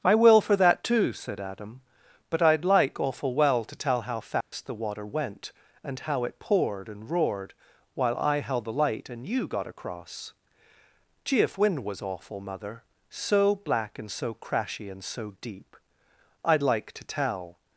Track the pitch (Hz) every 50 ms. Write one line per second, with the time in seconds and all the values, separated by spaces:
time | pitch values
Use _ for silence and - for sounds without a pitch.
0 | - 180 208 226 233 226 220 220 214 - 208 185 190 175 - - - - 233 233
1 | 196 131 107 - - - 104 95 98 95 95 - 104 104 117 131 _ _ _ _
2 | _ _ _ _ _ _ 165 160 170 160 156 151 170 185 196 190 147 - - -
3 | 151 135 131 - - 131 123 139 151 143 131 120 110 - - _ - 143 127 120
4 | 104 123 120 113 - - - 127 - _ - - _ - 117 104 113 107 104 104
5 | 104 107 110 156 143 110 101 - - - _ _ _ _ _ _ - 143 131 131
6 | - - 147 127 123 120 - _ - - 208 185 151 113 101 98 95 113 104 104
7 | 110 117 160 175 160 123 104 98 95 95 - _ _ _ _ _ _ _ _ -
8 | 131 117 120 - - 147 147 147 117 113 135 120 107 113 113 139 151 135 110 -
9 | - - 123 117 123 170 233 262 196 120 - 101 95 98 90 - - 107 90 87
10 | 87 - - - - - _ _ _ _ _ _ _ _ _ _ _ _ _ _
11 | _ _ _ _ _ - 269 240 165 - - - 202 214 180 139 104 104 98 -
12 | 110 98 95 90 - - 110 98 98 101 98 92 104 101 113 117 _ _ _ _
13 | _ _ - - - - 214 202 202 202 208 202 _ 147 131 113 110 104 _ -
14 | 110 104 - - - 120 107 _ - - - 120 107 - - - 107 98 95 95
15 | - - - 123 110 107 95 _ - 120 98 92 - _ - - _ _ _ _
16 | _ _ _ _ _ _ _ _ - - 160 147 139 135 117 110 - - - -
17 | - - - 147 143 127 104 92 90 87 87 _ _ _ _